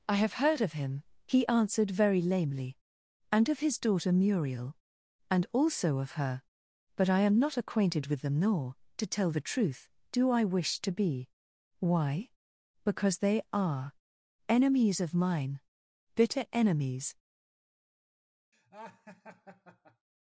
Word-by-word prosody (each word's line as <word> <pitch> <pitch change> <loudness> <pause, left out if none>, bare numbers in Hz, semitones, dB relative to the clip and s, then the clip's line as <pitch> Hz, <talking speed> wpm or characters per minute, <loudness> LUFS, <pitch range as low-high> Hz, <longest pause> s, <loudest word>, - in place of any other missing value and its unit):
"I 205 - +2
have 215 +2 +2
heard 300 +2 +2
of 190 -8 0
him," 140 -1 -5 0.2
he 255 -1 +3
answered 220 -3 +2
very 195 -1 +3
lamely. 140 -8 -2 0.6
"And 215 +2 +5
of 305 -3 0
his 300 -4 0
daughter 190 -5 0
Muriel?" 160 -9 +1 0.5
"And 185 -2 +2
also 245 - +1
of 135 0 -6
her. 130 -4 -4 0.5
But 190 -1 +2
I 190 +1 +4
am 205 +1 +4
not 280 +2 +2
acquainted 185 - 0
with 145 -3 -3
them 145 0 -1
nor, 165 -10 0 0.2
to 215 - -3
tell 190 -5 0
the 155 -2 -4
truth, 175 - -2 0.2
do 255 +1 +3
I 240 -2 +3
wish 185 -5 0
to 195 - -2
be." 160 -10 -2 0.5
"Why?" 170 - 0 0.5
"Because 200 -3 0
they 205 +2 +1
are 145 -9 -2 0.6
enemies 240 -5 +4
of 175 -5 -3
mine 160 -7 -1 0.5
bitter 230 +3 +2
enemies." 150 - 0
185 Hz, 130 wpm, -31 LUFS, 145-220 Hz, 0.6 s, And